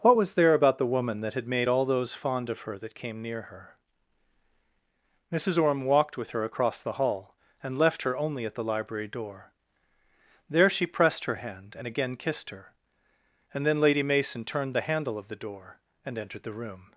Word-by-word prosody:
What 245 +2 +8
was 210 -5 +3
there 165 -2 +7
about 140 -3 +5
the - - +1
woman 120 -4 -1
that 110 - -4
had 125 -2 -5
made 125 -1 +1
all 130 +2 +4
those 125 -2 0
fond 125 -3 -3
of 115 - -5
her 100 - -8
that 110 +2 -12
came 115 -2 -9
near 115 0 -6
her? - - -17 1.6
Missus 170 +2 +3
Orme 145 -4 +3
walked 150 +2 +3
with 120 - -6
her 115 -2 -3
across 110 - -1
the - - -4
hall, - - -2 0.3
and 135 +1 -6
left 160 0 +3
her 130 -1 0
only 145 -6 -3
at 110 - -6
the 115 - -5
library 110 -1 -4
door. 105 -3 -11 1.0
There 180 +6 +6
she 180 -2 +2
pressed 165 -2 +3
her - - -1
hand 100 -3 -12
and - - -9
again 125 +2 -3
kissed 155 -1 -4
her, 95 -1 -17 0.8
and 140 +1 -4
then 150 0 +3
Lady 145 -1 +5
Mason 140 -4 +1
turned 135 +1 -4
the - - +3
handle 155 -8 -2
of 100 -1 -11
the 110 - -9
door 100 -3 -13 0.3
and 130 -4 -7
entered 105 -3 -9
the 110 - -8
room. 105 -5 -11
125 Hz, 200 wpm, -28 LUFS, 110-150 Hz, 1.6 s, What